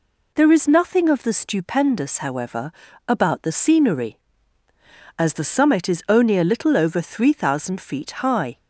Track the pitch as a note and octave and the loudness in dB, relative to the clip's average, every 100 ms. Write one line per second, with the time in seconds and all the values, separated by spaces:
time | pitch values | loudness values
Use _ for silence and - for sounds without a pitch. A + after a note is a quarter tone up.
0 | _ _ _ - D4+ D#4+ - D#4+ F4 F#4 | _ _ _ 2 4 4 4 2 2 0
1 | E4 C#4 A#3 G#3 - G3+ - C4 C#4+ G#3+ | 0 0 -2 -6 -6 -8 -4 0 0 -2
2 | C#3 - C#3+ B2+ A#2+ A#2 C#3 _ - - | -4 -6 -6 -6 -6 -6 -8 _ -20 -16
3 | - B3 F3+ C#3 D#3+ - - D#4+ C4+ C#3 | -4 0 0 0 -4 -2 2 4 2 0
4 | A#2 - _ _ _ _ _ _ _ - | -6 -10 _ _ _ _ _ _ _ -20
5 | - - E3 - D3 - D4 G3+ - E3+ | -20 -2 -2 -2 -4 2 2 2 -2 -4
6 | - A3 A#3 F#3+ E3+ A3+ D#4 A#3+ D#3+ F3 | 2 2 4 2 0 0 0 2 0 -2
7 | - - B3+ D4+ D3+ C#3+ - F3+ - C#3 | -6 0 0 2 -2 -2 -4 -10 -6 -8
8 | - - C4 A#3 C3 - | -8 -6 -4 -2 -4 -10